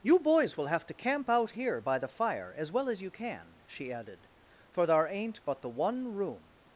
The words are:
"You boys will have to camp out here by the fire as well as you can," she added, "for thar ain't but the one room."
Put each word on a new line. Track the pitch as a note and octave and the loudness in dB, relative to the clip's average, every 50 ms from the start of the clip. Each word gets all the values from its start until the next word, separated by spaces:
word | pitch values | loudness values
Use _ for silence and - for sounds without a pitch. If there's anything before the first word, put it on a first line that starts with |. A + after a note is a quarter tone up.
| - | 6
"You | A3 E4+ | 6 6
boys | F#4 C#4+ D4+ D#4+ E4 C#4 - - | 6 8 6 6 6 4 2 0
will | - C#3+ | -4 0
have | C#3 E3 E3 - | 0 0 0 -2
to | - D#3+ | -6 -12
camp | - - A#3+ C#4 C#4+ C4 - | -4 -2 -2 0 0 0 2
out | A#3 A#3+ A#3 G#3+ | 2 2 2 0
here | - A3 C4 B3 D#3+ A#2 | -4 -4 -2 -2 -2 -2
by | G#2 C3+ C3+ C3 | 0 0 0 0
the | C3+ | 0
fire | B2+ - - A3+ A3+ D#3 G#2 F#2 F2+ - | -4 -2 -2 0 0 0 -2 -6 -8 -6
as | C#3 D#3+ D3+ | -6 -6 -2
well | F3+ B3 C#4 C4 | -2 -2 -2 -2
as | A3+ F3+ F#3+ | -4 -4 -8
you | F#3+ | -12
can," | - - A3+ A#3+ D#3 F2 - - - - - | -10 -8 -8 -8 -8 -10 -14 -18 -20 -20 -20
she | - - - C#3+ B2+ B2 | -16 -12 -10 -8 -6 -6
added, | A#2 A2+ G#2+ F#2+ - - - _ _ _ _ - - - _ | -8 -8 -12 -16 -18 -20 -20 _ _ _ _ -20 -20 -20 _
"for | - F3+ F3 | 0 0 4
thar | D#3+ D#3+ D#3 D#3+ | 6 6 4 4
ain't | D#3 G3 G3 A3 A3+ G#3+ - _ | 2 -2 -4 -6 -6 -8 -8 _
but | D3 C3 - | -6 -6 -4
the | - B2 | -6 -8
one | A#2 B2 D#3+ G3+ B3 B3+ B3+ A#3+ | -2 0 0 0 0 -2 -6 -6
room." | G#3+ G3 G3+ F3 A#2 - - - - _ _ _ _ | -4 -4 -4 -4 -4 -8 -14 -20 -20 _ _ _ _